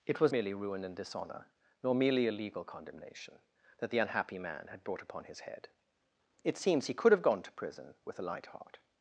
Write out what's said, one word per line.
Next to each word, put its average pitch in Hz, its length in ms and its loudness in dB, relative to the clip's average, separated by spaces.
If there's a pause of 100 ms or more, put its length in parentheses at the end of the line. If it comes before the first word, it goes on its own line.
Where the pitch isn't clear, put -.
It - 140 0
was 147 140 6
merely 101 220 0
ruin 98 300 -4
and 92 120 -6
dishonor, 90 500 -8 (360)
nor 127 120 4
merely 131 320 4
a 107 60 2
legal 101 320 -6
condemnation, - 720 -14 (440)
that 117 120 -4
the 117 80 4
unhappy 104 400 0
man 85 320 -6
had 95 120 -14
brought 95 200 -4
upon - 220 -10
his - 160 -14
head. - 280 -12 (760)
It 160 120 0
seems 165 300 4
he 131 80 -4
could 226 180 8
have 180 100 6
gone 104 200 4
to - 100 -14
prison 71 420 -8 (100)
with - 140 -8
a 101 40 -6
light 87 240 -4
heart. - 320 -16 (220)